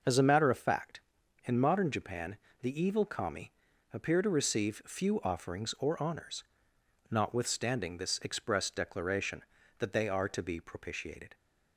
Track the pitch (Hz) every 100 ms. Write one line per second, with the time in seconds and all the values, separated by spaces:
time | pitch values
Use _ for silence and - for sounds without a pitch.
0 | - 123 135 147 147 113 - 95 - -
1 | _ _ _ _ - 123 139 190 175 110
2 | - 87 85 110 _ _ 123 147 185 214
3 | 202 - 87 78 - _ _ _ _ 113
4 | - 175 208 156 - 117 104 - - -
5 | 190 214 92 87 - 90 113 - 139 165
6 | 147 165 - - - _ _ _ _ _
7 | _ 113 104 120 123 - 117 127 85 87
8 | 92 - - - - 98 - - 87 98
9 | 87 98 - 80 - _ _ _ 107 113
10 | 107 95 98 - 90 85 - - - -
11 | 80 - - - _ _ _